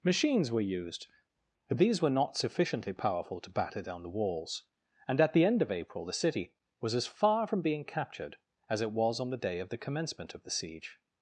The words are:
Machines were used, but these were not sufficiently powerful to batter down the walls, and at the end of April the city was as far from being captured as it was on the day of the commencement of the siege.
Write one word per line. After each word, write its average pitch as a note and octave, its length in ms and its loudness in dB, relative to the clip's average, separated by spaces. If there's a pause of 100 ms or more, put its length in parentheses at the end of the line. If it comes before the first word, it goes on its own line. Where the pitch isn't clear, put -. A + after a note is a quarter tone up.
Machines F3+ 480 4
were A2+ 100 2
used, F2+ 460 -4 (600)
but - 100 2
these G3+ 240 6
were D#3 80 4
not C3 260 2
sufficiently A#2+ 560 0
powerful F#2 480 -2
to - 100 -14
batter F#2+ 340 -2
down F2 180 -8
the F2 80 -8
walls, F2+ 540 -4 (440)
and C#3 140 2
at D#3 120 4
the E3 120 8
end A3 160 4
of - 100 0
April F2 340 -4
the F2+ 80 -6
city A#2 420 -2 (240)
was A#2 160 -2
as B2 100 0
far G#3+ 400 2
from G#3 180 0
being D3+ 220 0
captured - 540 -8 (320)
as A2 100 0
it A2 120 -2
was A2+ 280 0
on B2+ 100 -4
the B2+ 80 -4
day F#2+ 220 -2
of F#2 120 -6
the A#2+ 80 -6
commencement D3 580 -6
of - 80 -16
the - 60 -14
siege. - 500 -8 (220)